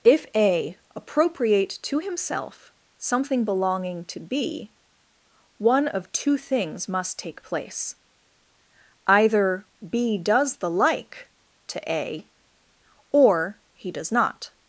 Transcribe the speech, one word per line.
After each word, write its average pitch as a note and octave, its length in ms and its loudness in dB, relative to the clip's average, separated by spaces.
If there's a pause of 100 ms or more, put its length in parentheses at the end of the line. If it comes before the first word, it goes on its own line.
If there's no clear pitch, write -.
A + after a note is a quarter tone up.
If D4 220 6 (100)
A F#3 420 2 (180)
appropriate A3+ 880 0
to C#4 160 -4
himself - 720 -6 (240)
something C4 460 -2
belonging F#3 600 -2
to - 140 -12
B, - 520 -6 (880)
one B3+ 300 2
of F#3+ 240 -6
two C#4+ 260 0
things F#3 500 -4
must F#3 320 -6
take - 240 -12
place: - 520 -6 (1080)
either G3+ 600 4 (220)
B A#3 280 0
does A3 400 0
the F3 120 -4
like - 600 -2 (380)
to - 120 -10 (100)
A, D#3 380 -6 (840)
or G3+ 480 4 (140)
he F3+ 180 -8
does D#3 180 -6
not. - 420 0 (160)